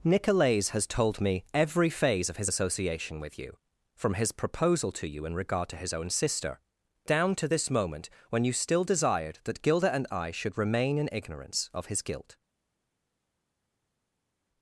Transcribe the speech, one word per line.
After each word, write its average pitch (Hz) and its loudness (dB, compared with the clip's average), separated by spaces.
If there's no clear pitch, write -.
Nicolaes 165 4
has 104 -2
told 113 2
me 95 2
every 160 2
phase 101 2
of 85 -6
his 98 0
association 90 -2
with 76 -10
you, - -12
from 104 0
his 107 0
proposal 160 0
to - -6
you 73 -8
in 85 -4
regard 90 -2
to 90 -10
his 90 -6
own 82 -4
sister, - -2
down 170 2
to 165 -2
this 156 0
moment 85 0
when 117 2
you 123 2
still 170 2
desired 120 0
that - -6
Gilda 143 4
and 135 0
I 85 -2
should - -4
remain 117 2
in 151 0
ignorance 80 -6
of 87 -6
his 101 -4
guilt." - -8